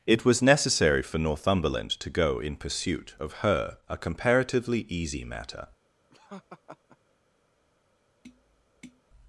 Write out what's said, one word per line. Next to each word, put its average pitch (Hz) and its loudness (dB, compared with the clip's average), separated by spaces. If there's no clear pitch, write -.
It 113 4
was 123 6
necessary 117 4
for - -4
Northumberland 76 0
to - -8
go 71 0
in 71 -6
pursuit - -6
of 76 -10
her, 80 0
a - -6
comparatively 120 0
easy 73 -4
matter. 58 -12